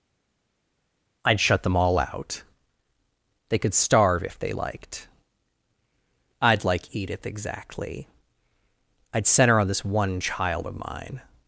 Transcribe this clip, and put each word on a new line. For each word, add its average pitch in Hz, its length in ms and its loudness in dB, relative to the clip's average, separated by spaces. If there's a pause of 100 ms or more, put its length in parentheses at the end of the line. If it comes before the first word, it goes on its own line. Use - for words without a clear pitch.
(1200)
I'd 113 160 4
shut - 240 2
them 92 140 0
all 90 220 4
out, - 440 -6 (1040)
they 113 100 0
could 107 160 -2
starve 92 480 4
if - 160 -10
they 98 140 -4
liked! - 580 -10 (1300)
I'd 113 220 4
like 90 320 -2
Edith 95 300 -6
exactly! - 840 -8 (1040)
I'd 113 140 0
center 120 320 6
on 101 80 2
this 95 160 -4
one 98 380 -2
child 85 440 -4
of - 120 -10
mine!" - 440 -12 (260)